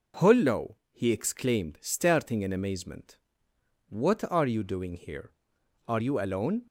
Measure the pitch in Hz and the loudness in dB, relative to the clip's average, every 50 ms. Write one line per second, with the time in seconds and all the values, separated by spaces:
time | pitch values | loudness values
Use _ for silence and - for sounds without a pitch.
0 | _ _ - - 165 196 240 247 196 135 107 85 71 - - _ _ _ _ - | _ _ -2 4 6 6 8 8 6 2 2 0 -4 -8 -12 _ _ _ _ -2
1 | 127 120 110 - - - - - - 127 120 107 87 76 73 _ - - - - | 0 0 0 0 -4 -8 -8 -4 -2 0 0 0 0 -4 -8 _ -8 -8 -4 2
2 | - 170 170 147 - - 120 107 98 98 95 92 98 98 95 90 90 - - - | 2 4 4 4 0 -2 -4 -2 -2 -2 -2 -2 -2 -4 -4 -6 -8 -12 -14 -14
3 | - - - _ _ _ _ _ _ _ _ _ _ _ _ _ _ _ 98 104 | -16 -20 -20 _ _ _ _ _ _ _ _ _ _ _ _ _ _ _ -6 -2
4 | 127 175 220 - - - 180 170 147 127 113 110 101 95 98 90 92 87 87 87 | 0 0 0 0 -2 0 0 2 2 2 0 -2 -2 -2 -4 -4 -4 -6 -8 -10
5 | - - 76 69 - - _ _ _ _ _ _ _ _ _ _ _ - 113 113 | -10 -10 -10 -10 -12 -14 _ _ _ _ _ _ _ _ _ _ _ -4 -2 -2
6 | 113 131 143 107 98 95 95 95 104 151 208 240 240 _ | 0 -2 -2 -2 -2 -2 -2 -2 -2 -2 -2 -4 -4 _